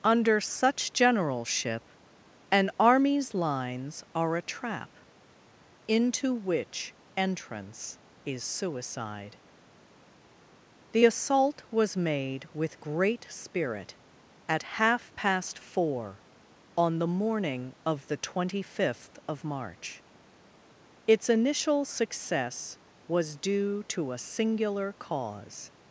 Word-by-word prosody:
Under 225 0 +6
such 260 +7 +1
generalship 130 - +2 0.6
an 195 0 +6
army's 270 0 +6
lines 135 -4 -3
are 165 0 +1
a 170 - -1
trap - - -6 1.0
into 245 +4 +3
which 190 -8 -3 0.2
entrance 120 - -4 0.3
is 130 -4 -5
suicide. 120 - -6 1.5
The 230 +1 +8
assault 270 +4 +4
was 220 -4 +2
made 140 -5 -2
with 160 +1 -4
great 185 +10 0
spirit - - -5 0.5
at 160 +6 -2
half 230 +2 +4
past 190 -3 0
four 125 - -3 0.6
on 170 -1 +3
the 170 - +1
morning 175 - -1
of 155 -3 -2
the 150 - -3
twenty 185 +1 -3
fifth 120 - -2
of 155 0 -7
March. 135 - -8 1.0
Its 220 +1 +6
initial 285 +4 +3
success 230 -4 -3 0.3
was 160 -3 -1
due 200 +3 0
to 150 -8 -3
a 125 - -7
singular 210 - -1
cause. 120 - -8
180 Hz, 100 wpm, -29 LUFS, 140-220 Hz, 1.5 s, The